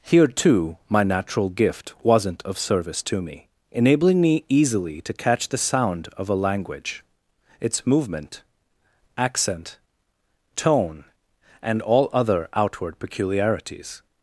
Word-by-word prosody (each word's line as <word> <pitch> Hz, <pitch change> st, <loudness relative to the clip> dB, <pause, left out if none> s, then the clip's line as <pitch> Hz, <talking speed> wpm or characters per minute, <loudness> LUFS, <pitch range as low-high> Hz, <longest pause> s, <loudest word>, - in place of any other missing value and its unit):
Here, 170 Hz, -2 st, +6 dB
too, 85 Hz, -, +2 dB
my 105 Hz, 0 st, +4 dB
natural 95 Hz, +1 st, -1 dB
gift 90 Hz, -, -1 dB
wasn't 105 Hz, -6 st, +3 dB
of -, -, -7 dB
service -, -, -1 dB
to -, -, -3 dB
me; 80 Hz, -5 st, -13 dB, 0.2 s
enabling 150 Hz, +9 st, +5 dB
me 160 Hz, -2 st, +3 dB
easily 110 Hz, -, +1 dB
to -, -, -7 dB
catch -, -, 0 dB
the -, -, -3 dB
sound 85 Hz, -3 st, 0 dB
of 95 Hz, +2 st, -8 dB
a 100 Hz, -, +1 dB
language, 95 Hz, -1 st, -4 dB, 0.6 s
its -, -, -2 dB
movement, 125 Hz, -, -1 dB, 0.7 s
accent, 110 Hz, -9 st, -1 dB, 0.8 s
tone, 95 Hz, -, +1 dB, 0.6 s
and 110 Hz, 0 st, -2 dB
all 125 Hz, +5 st, +3 dB
other 110 Hz, -10 st, +1 dB
outward 105 Hz, -1 st, -2 dB
peculiarities. 100 Hz, +2 st, -3 dB
105 Hz, 120 wpm, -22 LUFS, 90-125 Hz, 0.8 s, Here